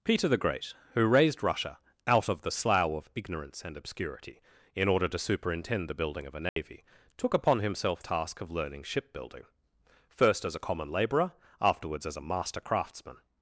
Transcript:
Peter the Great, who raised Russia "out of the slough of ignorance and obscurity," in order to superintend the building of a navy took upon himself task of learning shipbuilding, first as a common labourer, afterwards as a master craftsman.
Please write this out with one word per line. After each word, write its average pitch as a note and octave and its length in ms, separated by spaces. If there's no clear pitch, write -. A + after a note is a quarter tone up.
Peter G#3+ 240
the C3 100
Great, D2 360
who A#2 100
raised C3+ 380
Russia E2 340
"out A#2 240
of F2+ 100
the - 120
slough F2+ 420
of D#2 200
ignorance D#2+ 520
and D#2 100
obscurity," - 640
in G2 140
order F#2 220
to F2 80
superintend F2+ 720
the D2+ 100
building D2 260
of C#2 80
a D2+ 60
navy - 460
took - 160
upon C#3 260
himself G2+ 460
task E2 360
of E2+ 80
learning D2 320
shipbuilding, C2 600
first G#2+ 340
as E2+ 100
a D#2+ 60
common D#2 300
labourer, B2 420
afterwards D#2 460
as D2+ 140
a C#2+ 100
master F2+ 320
craftsman. - 560